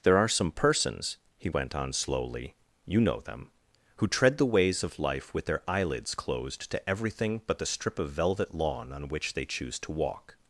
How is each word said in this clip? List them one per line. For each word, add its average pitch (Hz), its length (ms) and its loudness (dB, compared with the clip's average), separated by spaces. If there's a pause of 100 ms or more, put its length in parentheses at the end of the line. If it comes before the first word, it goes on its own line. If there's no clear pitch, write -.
"There 92 140 10
are 107 100 6
some 92 240 2
persons," - 640 0 (200)
he - 120 -6
went 73 280 -2
on 67 160 -2
slowly, 64 640 -4 (300)
"you 104 160 2
know 78 180 2
them, - 320 -12 (460)
who 110 100 0
tread 131 300 4
the 147 80 4
ways 95 400 4
of 82 160 -8
life 69 340 -2
with 82 120 -2
their 78 220 -2
eyelids 85 460 -2
closed - 580 -6
to - 200 -4
everything 110 560 -2
but - 140 -2
the - 60 -2
strip - 320 -4
of 73 140 -2
velvet 90 420 0
lawn 73 380 -2
on 71 160 -8
which 76 240 -4
they 65 140 -4
choose - 340 -8
to - 120 -10
walk. - 440 -4 (140)